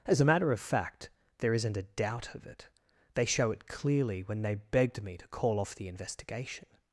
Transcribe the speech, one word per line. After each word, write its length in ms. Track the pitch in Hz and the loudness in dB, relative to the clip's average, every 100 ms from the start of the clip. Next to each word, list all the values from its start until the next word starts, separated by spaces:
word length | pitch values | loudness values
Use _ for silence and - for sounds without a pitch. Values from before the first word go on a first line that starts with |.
As 140 | - 135 | 4 6
a 60 | |
matter 260 | 143 165 170 | 6 6 4
of 80 | 113 | 0
fact, 500 | - - 85 - - _ _ _ | 0 -2 -2 -10 -18 _ _ _
there 140 | 120 | 0
isn't 240 | 113 110 104 | 2 0 -4
a 60 | |
doubt 520 | 95 - 107 117 - | -6 -4 -2 -2 -10
of 120 | - - | -14 -16
it 220 | - - _ _ _ _ - | -20 -20 _ _ _ _ 0
they 60 | |
show 260 | 120 - 117 | 0 2 0
it 160 | 104 - | -2 -10
clearly 540 | - 143 143 123 95 | -4 0 2 2 -2
when 220 | 95 107 | -4 -2
they 120 | 107 | -2
begged 480 | 104 - 127 127 - | -2 2 2 4 0
me 140 | 101 90 | -10 -12
to 100 | - | -14
call 320 | - 123 104 | -2 0 2
off 160 | 98 | -2
the 140 | - 95 | -6 -10
investigation. 800 | 90 92 - - 113 127 - - _ _ | -8 -10 -12 -10 -8 -8 -12 -16 _ _